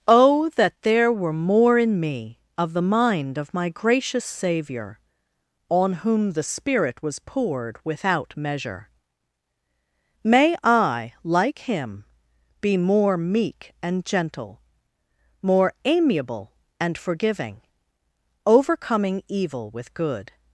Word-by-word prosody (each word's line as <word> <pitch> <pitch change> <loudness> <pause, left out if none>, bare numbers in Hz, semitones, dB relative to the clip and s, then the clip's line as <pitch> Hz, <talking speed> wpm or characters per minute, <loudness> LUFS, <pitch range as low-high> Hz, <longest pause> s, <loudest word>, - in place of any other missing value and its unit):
Oh 275 +7 +7
that 245 - +2
there 235 +2 +4
were 180 -9 -2
more 210 +9 +4
in 225 -5 +2
me 120 -8 -6 0.2
of 170 -1 -2
the 175 - -1
mind 185 - +1
of 150 +4 -7
my 175 -1 -2
gracious 240 +5 0
Saviour, 135 - -5 0.7
on 185 +3 +2
whom 215 +2 0
the 155 -3 -3
Spirit 240 - -2
was 150 -2 -5
poured 130 - -5
without 160 +3 -2
measure. 145 - -7 1.3
May 265 +9 +6
I, 155 - +3
like 180 - +1
Him, 125 - -6 0.6
be 200 -2 +1
more 195 +1 +3
meek 185 +4 -3
and 180 +1 -3
gentle, 160 - -4 0.8
more 190 -1 +3
amiable 150 - 0 0.3
and 170 -2 -2
forgiving, 175 - -4 0.8
overcoming 220 - +3
evil 150 - -5
with 120 +2 -13
good. 140 - -5
180 Hz, 115 wpm, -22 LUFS, 150-225 Hz, 1.3 s, Oh